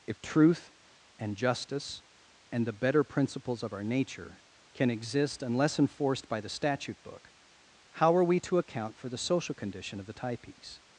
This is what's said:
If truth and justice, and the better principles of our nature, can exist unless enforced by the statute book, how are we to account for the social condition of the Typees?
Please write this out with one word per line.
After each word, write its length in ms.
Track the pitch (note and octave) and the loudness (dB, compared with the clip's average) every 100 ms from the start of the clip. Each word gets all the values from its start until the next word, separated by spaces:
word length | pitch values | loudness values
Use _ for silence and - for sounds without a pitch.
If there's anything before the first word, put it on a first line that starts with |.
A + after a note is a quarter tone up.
| - | -10
If 140 | A#2 | -10
truth 500 | - D#3 D#3 E3+ - - - - - - | 0 6 6 6 -4 -20 -20 -20 -20 -8
and 160 | G#2+ | -6
justice, 680 | G2+ B2 A#2+ - C#3 - - - - - - - | -2 0 -2 -4 -8 -8 -14 -16 -20 -20 -20 -6
and 140 | A#2+ A#2 | -2 -2
the 60 | |
better 320 | G#2 C3 D3 | 0 4 4
principles 580 | C#3 - C3+ C3+ - A#2 | 4 2 0 -2 -6 -6
of 100 | A2 | -6
our 120 | G2+ | -4
nature, 580 | G#2 B2+ C3 - F2 - - - - | -2 0 -2 -6 -14 -16 -20 -20 -20
can 160 | - B2+ | 0 0
exist 520 | A2 A2+ C#3 C#3+ - | 0 -2 0 0 -2
unless 360 | B2+ B2 D3+ - | -2 2 2 4
enforced 500 | C#3 - C#3+ C3 - | 2 2 0 0 -4
by 120 | A2 | -6
the 80 | G#2 | -6
statute 540 | - D3 C#3+ - G2+ | -2 -2 -2 -6 -12
book, 300 | - - - _ _ _ _ _ _ | -14 -18 -20 _ _ _ _ _ _
how 220 | - D#3+ | 2 4
are 100 | F3 | 6
we 160 | F3 F3+ | 4 2
to 180 | - F3+ | 2 0
account 380 | - B2+ A2 - | 0 -6 -8 -8
for 120 | B2+ | -10
the 100 | A#2+ | -8
social 360 | - F3 - | -2 -2 -2
condition 460 | D3 G#2 F#2 - G2+ | -6 -6 -8 -10 -10
of 60 | G2 | -12
the 60 | |
Typees? 680 | - B2+ A#2+ - - - - _ | -8 -8 -8 -12 -20 -20 -20 _